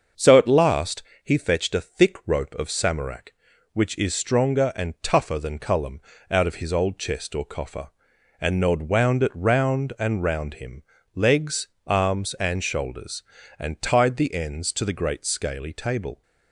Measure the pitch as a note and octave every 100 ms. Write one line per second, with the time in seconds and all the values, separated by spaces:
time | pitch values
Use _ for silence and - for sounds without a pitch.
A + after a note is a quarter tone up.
0 | _ - - C3+ A#2 C#3+ E3 D2+ D#2+ -
1 | - _ - C#3 - E2 - F2+ - -
2 | F#3 - - D2+ C#2+ - D2+ - F#2 D#2+
3 | C2+ A#1+ - _ _ _ _ A2 G#2+ -
4 | G2 - - B2 C3+ C3+ C3+ - F2+ -
5 | - E3 - D#2 D2+ D2 - F2+ C#2 C2+
6 | - - _ F#2 E2+ - D#2+ E2+ F#2 -
7 | - C#2 - D2+ C#2+ - C#2 - C2 _
8 | _ _ _ _ F2 F#2 F2+ E2+ D#2 G#2
9 | B2 B2+ B2+ F2 G2+ B2+ C3+ C3+ C3+ -
10 | A2 G#2+ F2 D#2 D2+ - B1+ C#2 _ _
11 | _ - A2 D3 D3+ - - _ - G2
12 | F#2+ F#2+ G2 - F#2 F2+ - D#2 C2 B1
13 | - - _ - - - D#2 D#2 - B2
14 | B2 B2 D3+ F2 D#2 D2 E2+ - G2+ F2
15 | E2 C#2+ - - D2 C2+ D2+ - A#2+ B2
16 | D#2+ - _ _ _